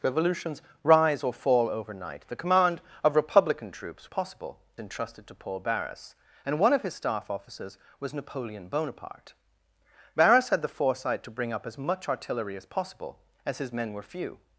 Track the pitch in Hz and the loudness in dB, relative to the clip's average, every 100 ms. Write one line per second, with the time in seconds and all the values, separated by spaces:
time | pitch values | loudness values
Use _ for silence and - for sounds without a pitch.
0 | 135 139 170 175 165 139 - _ - 160 | 0 0 0 -2 -6 -10 -14 _ 6 8
1 | 160 143 131 120 143 123 117 107 104 98 | 8 2 -2 -2 4 4 4 -2 -6 -8
2 | 87 73 - 120 175 185 180 170 - - | -10 -10 -10 -8 2 4 4 0 -12 0
3 | 151 147 151 202 165 147 104 - 92 80 | 4 4 6 6 6 -4 -6 -10 -12 -12
4 | - - 180 - 80 - _ - 104 - | -8 -6 -6 -8 -14 -14 _ -16 -12 -8
5 | 113 - 101 - 104 95 107 110 80 - | -8 -10 -20 -14 -8 -6 -4 -4 -4 -10
6 | - _ _ _ - 151 214 277 190 - | -18 _ _ _ -4 2 4 4 -2 -6
7 | 131 107 - 98 - - 98 - _ _ | -4 -4 -6 -8 -8 -12 -12 -14 _ _
8 | 139 147 135 143 120 104 90 147 151 - | -8 -8 -8 -8 -8 -10 -6 -4 -4 -8
9 | - - - _ _ _ _ _ _ _ | -14 -14 -20 _ _ _ _ _ _ _
10 | - - 175 247 240 180 151 - 135 123 | -8 4 6 6 4 0 -2 0 0 0
11 | 131 113 - 113 120 110 127 113 139 185 | -2 -4 -6 -6 -4 -4 -6 -6 -4 -4
12 | - 127 - 120 104 98 - - 180 - | -4 -6 -4 -4 -4 -8 -6 -6 -6 -10
13 | 78 - _ _ - 135 131 120 117 104 | -12 -12 _ _ -8 -6 -6 -4 -4 -6
14 | 104 180 139 - _ | -10 -8 -8 -8 _